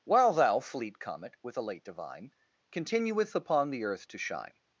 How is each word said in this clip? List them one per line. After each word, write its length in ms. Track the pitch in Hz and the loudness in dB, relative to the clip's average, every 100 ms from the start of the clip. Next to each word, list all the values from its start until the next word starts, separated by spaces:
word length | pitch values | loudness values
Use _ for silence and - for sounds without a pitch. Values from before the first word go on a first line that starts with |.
While 300 | - 226 247 | 6 6 6
thou, 260 | 160 127 107 | 6 4 4
fleet 400 | - 139 110 101 | 0 -6 -6 -8
comet, 360 | - 78 90 _ | -10 -10 -12 _
with 140 | 123 123 | -8 -6
a 40 | |
late 220 | 110 90 | -6 -8
divine 480 | - 85 76 69 127 _ _ _ _ | -12 -12 -12 -12 -16 _ _ _ _
Continueth 640 | 180 160 226 226 214 214 | -8 -2 -2 0 0 0
upon 340 | 180 - 151 143 | -2 0 0 2
the 140 | 131 | -2
earth 240 | 107 95 - | -2 -4 -8
to 100 | 101 | -10
shine. 440 | - 80 50 _ _ _ | -6 -6 -10 _ _ _